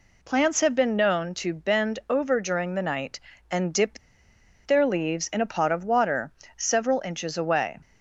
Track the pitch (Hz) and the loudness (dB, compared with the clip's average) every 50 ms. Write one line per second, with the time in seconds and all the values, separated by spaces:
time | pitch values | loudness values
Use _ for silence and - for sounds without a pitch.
0 | _ _ _ _ _ - - 262 294 320 311 - 311 302 247 254 262 233 220 208 | _ _ _ _ _ -2 2 2 2 2 2 2 2 2 4 2 2 2 4 4
1 | 208 202 185 170 170 175 180 - - 180 165 160 - 196 208 214 214 220 220 214 | 4 4 4 2 -2 -4 -8 -6 -4 -4 -4 -2 0 0 2 2 2 0 -4 -6
2 | - - 247 277 294 269 262 233 190 196 180 175 175 180 180 196 185 165 139 135 | -4 -2 -2 -2 2 0 0 0 0 -2 -2 -2 -2 -2 -2 -2 -2 -2 -2 -4
3 | 135 - - - - - - - _ _ - 180 185 175 160 190 214 220 _ - | -6 -8 -12 -18 -20 -20 -20 -20 _ _ -2 -2 0 0 2 0 0 0 _ -20
4 | _ _ _ _ _ _ _ _ _ _ _ _ _ - 285 285 294 262 196 170 | _ _ _ _ _ _ _ _ _ _ _ _ _ 2 4 4 4 2 2 0
5 | 160 156 165 165 - - - 214 226 226 - 175 160 156 165 175 185 208 233 247 | 0 -2 -2 -4 -4 -4 -2 -2 -4 -2 0 0 2 2 0 -2 0 0 2 2
6 | 233 180 143 127 110 156 _ _ - - _ - - - 233 226 226 254 262 247 | 2 2 0 -2 -4 -6 _ _ -20 -20 _ -8 -4 0 0 0 2 0 0 0
7 | - 185 170 - - 165 156 175 165 160 165 151 123 87 - - - _ _ _ | -2 -6 -8 -6 -8 -6 -4 -4 0 2 2 0 0 -2 -6 -14 -20 _ _ _